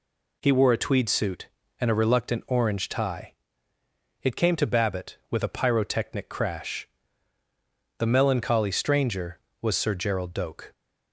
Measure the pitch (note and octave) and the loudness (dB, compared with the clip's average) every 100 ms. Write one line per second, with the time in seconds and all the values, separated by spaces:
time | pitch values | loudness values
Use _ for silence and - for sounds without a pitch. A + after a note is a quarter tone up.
0 | _ _ _ _ C#3 C3 C3 A#2 - C3+ | _ _ _ _ 2 6 4 4 2 2
1 | A#2+ - G2+ F#2 - _ _ _ A#2 A2 | 2 -2 -2 -4 -12 _ _ _ 0 2
2 | A2 B2 - A#2+ - B2 A2+ G2+ - - | 4 2 0 -6 -2 0 0 0 -4 -4
3 | G2+ F2+ - _ _ _ _ _ _ _ | -4 -6 -12 _ _ _ _ _ _ _
4 | _ _ C3+ - F3 E3+ B2 A#2 A2+ F#2 | _ _ -4 0 0 2 0 2 0 -2
5 | - - _ A#2 A#2 - B2+ A#2 G#2 - | -10 -20 _ -2 -2 -2 0 2 0 -4
6 | - G#2+ - - G#2 E2 - - - _ | -4 -8 -8 -6 -4 -4 -10 -12 -12 _
7 | _ _ _ _ _ _ _ _ _ _ | _ _ _ _ _ _ _ _ _ _
8 | A2+ B2+ C#3 B2+ - A#2 G#2 - - C#3+ | 2 4 4 2 2 0 0 -2 0 0
9 | C3 G2 F2 - _ _ A2+ - A2+ F#2 | 0 -2 -6 -10 _ _ -2 -2 -2 -2
10 | G#2 F#2+ F2+ F#2+ E2+ - - _ _ _ | -2 -2 -4 -4 -6 -8 -20 _ _ _
11 | _ | _